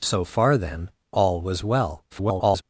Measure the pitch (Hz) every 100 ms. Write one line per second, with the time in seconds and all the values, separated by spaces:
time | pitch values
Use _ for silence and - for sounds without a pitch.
0 | - 101 87 - 123 139 90 82 87 _
1 | _ - 95 87 90 90 101 127 95 85
2 | _ - 101 92 107 95